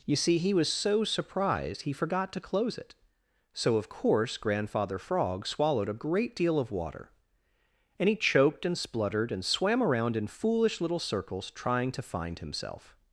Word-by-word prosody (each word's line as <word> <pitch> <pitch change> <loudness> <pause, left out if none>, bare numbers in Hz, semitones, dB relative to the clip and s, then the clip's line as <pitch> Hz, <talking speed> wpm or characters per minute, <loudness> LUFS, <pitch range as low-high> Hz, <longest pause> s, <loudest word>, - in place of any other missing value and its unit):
You 145 - +2
see 170 +5 +4
he 190 +4 +1
was 155 -5 +4
so 210 +5 +2
surprised 190 0 -1
he 145 - -4
forgot 185 +6 -2
to 185 - -4
close 200 +4 -2
it. - - -14 0.6
So, 120 - +2
of 105 - -5
course, 110 +4 +1
Grandfather 105 -2 -2
Frog 100 - -2
swallowed 150 -9 +1
a - - -2
great 180 - -1
deal 170 -4 +2
of 125 -6 -3
water, 85 -7 -7 0.9
and 180 - +2
he 215 - +5
choked 150 -5 +4
and 175 -1 0
spluttered 110 -2 -2
and 95 - -4
swam 200 - +3
around 120 - +2
in 110 -1 -2
foolish 225 - +1
little 170 0 -1
circles 95 - -4
trying 125 +3 -1
to 135 - -6
find 85 -6 -7
himself. 75 -5 -9
145 Hz, 175 wpm, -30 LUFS, -, 0.9 s, he